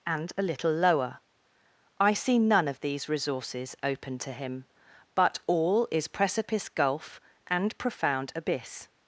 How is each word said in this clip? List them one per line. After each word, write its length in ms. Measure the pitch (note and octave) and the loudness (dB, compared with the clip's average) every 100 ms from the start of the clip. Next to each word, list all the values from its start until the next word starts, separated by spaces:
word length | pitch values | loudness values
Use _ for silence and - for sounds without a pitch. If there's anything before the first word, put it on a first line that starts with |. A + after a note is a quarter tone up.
And 260 | - D#3+ E3 - | -2 -4 -4 -2
a 40 | |
little 280 | G3 D3 E3 | -2 0 0
lower: 480 | D#3 F3+ D#3 B2 - _ _ _ _ _ _ _ _ | 4 4 4 0 -6 _ _ _ _ _ _ _ _
"I 140 | G3+ | 2
see 240 | G#3 - B3 | 4 2 4
none 300 | A3 G3+ D3+ | 6 4 4
of 140 | C3+ | -2
these 260 | C#3+ C#3+ - | -4 -4 -2
resources 680 | D3+ D3 C3 - B2+ B2+ - | -2 -2 -4 -6 -8 -10 -6
open 380 | C#3 C3+ C#3 B2+ | -4 -4 -6 -8
to 140 | C#3 | -8
him; 320 | B2 C3+ C3 C3 _ _ - _ | -8 -8 -8 -12 _ _ -20 _
but 240 | - F#3 - - | 2 2 2 0
all 400 | E3+ E3 G#3 - | 2 2 2 0
is 160 | D#3+ - | -2 -4
precipice 580 | - G3 - - G#3+ - | -2 0 0 -2 -4 -4
gulf, 520 | - C#3 D3 - - _ _ - | 0 0 0 -8 -20 _ _ -4
and 300 | F3+ G3+ - | -2 -2 -2
profound 560 | B3 - D3+ C3+ C#3 | -6 -2 0 0 -4
abyss." 540 | E3 E3 C#3 - - - _ | -6 -4 -4 -6 -16 -18 _